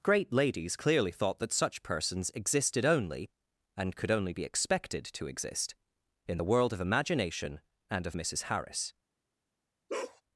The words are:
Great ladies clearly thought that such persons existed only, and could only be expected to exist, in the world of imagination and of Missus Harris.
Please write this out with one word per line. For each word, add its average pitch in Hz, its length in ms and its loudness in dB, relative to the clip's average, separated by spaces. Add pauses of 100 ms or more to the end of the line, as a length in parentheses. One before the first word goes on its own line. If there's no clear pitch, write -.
Great 202 300 4
ladies 117 440 2
clearly 143 360 4
thought 95 300 0
that 113 100 -4
such - 320 0
persons 90 500 -2
existed 123 520 0
only, 98 440 2 (480)
and 95 200 -2
could 101 160 0
only 98 200 2
be 85 120 -4
expected - 580 -2
to - 240 -8
exist, - 480 -6 (500)
in 87 140 -2
the 85 80 0
world 120 260 4
of 95 100 -4
imagination 92 800 0 (280)
and 92 160 -2
of 85 100 -4
Missus 85 300 -4
Harris. - 520 -4 (1400)